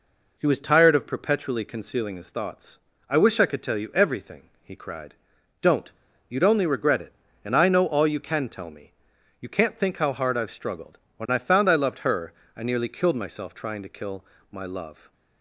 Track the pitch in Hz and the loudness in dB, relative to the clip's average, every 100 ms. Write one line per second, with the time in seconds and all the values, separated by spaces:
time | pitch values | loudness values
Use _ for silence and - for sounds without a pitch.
0 | _ _ _ _ 147 135 - 151 165 147 | _ _ _ _ 0 0 4 6 8 6
1 | - 120 - 143 - 117 101 113 104 127 | -2 -8 -2 -2 -2 -4 -4 -8 -4 -4
2 | 104 92 85 120 98 - - - _ _ | -4 -8 -10 -8 -8 -10 -20 -20 _ _
3 | _ 143 214 220 196 127 - 107 107 - | _ 4 4 4 0 0 -4 -4 -2 0
4 | 190 117 - 73 _ _ - 92 - 82 | 2 0 -8 -20 _ _ -18 -14 -10 -12
5 | 76 _ _ _ _ _ 180 127 - _ | -12 _ _ _ _ _ 2 2 -2 _
6 | _ _ _ 123 185 220 170 131 147 123 | _ _ _ 0 2 4 2 0 0 0
7 | 80 _ _ _ 104 127 185 185 185 147 | -4 _ _ _ -2 2 4 4 2 2
8 | 156 147 - 156 123 - 85 76 73 _ | 2 0 -4 -4 -4 -8 -12 -14 -20 _
9 | _ _ _ _ - - 220 - 190 - | _ _ _ _ -6 0 0 0 -4 0
10 | 151 127 131 120 110 - 113 87 - _ | -2 0 -2 -2 -4 -6 -8 -8 -12 _
11 | _ _ 110 127 - 185 202 160 135 - | _ _ -4 -4 4 4 6 4 2 -2
12 | 139 98 82 _ _ - 120 123 117 - | -2 -2 -4 _ _ -8 -4 -2 -4 0
13 | 180 135 95 - 92 - 113 107 95 - | 0 0 -6 -8 -12 -8 -8 -8 -10 -10
14 | 104 95 _ _ _ 98 92 92 80 76 | -8 -8 _ _ _ -10 -8 -8 -10 -16
15 | - _ _ _ | -20 _ _ _